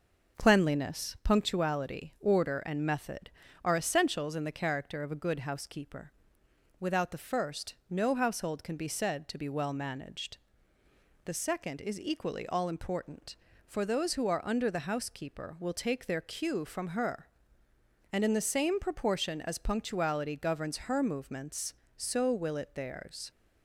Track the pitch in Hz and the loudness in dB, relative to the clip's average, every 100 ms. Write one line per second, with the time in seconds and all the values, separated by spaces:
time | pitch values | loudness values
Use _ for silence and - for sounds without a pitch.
0 | _ _ _ - 226 202 160 143 135 156 | _ _ _ 4 8 8 8 2 0 -4
1 | - - - 208 - 185 160 147 135 131 | -8 -2 4 4 4 0 0 0 -4 -8
2 | 156 _ 208 196 165 139 - 147 156 147 | -10 _ 4 4 4 -2 -2 0 2 0
3 | - - - - - - 180 165 - 339 | -4 -12 -12 -20 -20 -2 2 2 4 4
4 | 359 - 147 156 151 - 170 143 - 151 | 4 2 -2 -2 -4 -2 -2 -2 -4 -6
5 | 147 151 175 151 135 139 - 156 143 127 | -6 -2 -2 -2 -2 -6 -6 -10 -10 -14
6 | - _ _ _ _ _ _ _ 185 185 | -16 _ _ _ _ _ _ _ 0 2
7 | 180 160 - 165 151 147 - - _ 180 | 2 -4 -2 0 0 -4 -10 -14 _ 2
8 | 233 254 247 - 170 151 - 160 160 - | 2 4 2 0 -2 -4 -6 -6 -4 0
9 | 208 143 151 - 143 143 143 139 139 131 | 0 0 -6 -6 -4 0 0 0 -4 -6
10 | - - - - _ _ _ _ _ _ | -10 -8 -10 -10 _ _ _ _ _ _
11 | _ _ - 170 - 339 175 143 196 202 | _ _ -8 -4 -2 -2 -4 -6 -6 -4
12 | - 311 170 - - 180 180 165 - 180 | -4 -2 -2 -4 -2 0 0 -4 -4 -4
13 | - 151 - - _ - - 214 202 240 | -4 -14 -16 -18 _ -20 -6 -4 0 0
14 | 339 - 220 170 - 240 240 175 147 233 | 0 0 2 2 2 2 2 0 -2 -2
15 | - - 143 - 90 165 175 175 233 254 | -4 -8 -12 -8 -10 -4 -4 -2 -2 -2
16 | - 165 - - 330 226 151 - 180 190 | -2 -2 -2 -4 -2 0 -2 -6 -4 0
17 | 226 - - _ _ _ _ _ _ _ | -2 -2 -14 _ _ _ _ _ _ _
18 | _ 196 214 220 - 277 311 392 - 320 | _ 2 4 4 2 2 2 2 0 0
19 | 226 185 - 156 - 165 - 214 - 190 | 0 2 0 -2 -4 -2 0 0 0 0
20 | 160 151 147 147 165 156 156 - - 269 | 2 2 -2 0 0 0 -2 -4 0 2
21 | 254 139 - 135 143 - - - _ - | 2 0 -4 -8 -6 -6 -6 -8 _ -8
22 | - 240 254 226 165 147 - - 131 - | -2 2 2 2 0 -2 -4 -6 -6 -8
23 | - - - _ _ _ | -10 -10 -12 _ _ _